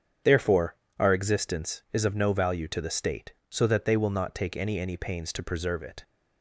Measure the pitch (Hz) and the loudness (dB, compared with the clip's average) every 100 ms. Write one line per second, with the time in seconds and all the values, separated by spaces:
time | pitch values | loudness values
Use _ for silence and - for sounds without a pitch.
0 | _ _ 123 135 - 92 85 _ _ - | _ _ 4 6 6 4 2 _ _ 0
1 | 98 95 98 104 - 85 82 - _ 117 | 2 4 2 0 0 -6 -6 -10 _ -2
2 | 107 104 104 95 90 90 80 - 78 - | -2 0 0 2 0 -2 -4 -6 -4 -4
3 | 90 62 - _ _ - 113 107 - 110 | -4 -6 -12 _ _ 0 2 2 2 2
4 | 104 98 92 - 90 - 101 98 92 90 | 2 0 -4 -4 -6 -4 -4 -4 -4 -6
5 | - 87 80 - 87 87 87 85 67 - | -6 -6 -6 -8 -6 -4 -4 -4 -8 -14
6 | - _ _ _ | -20 _ _ _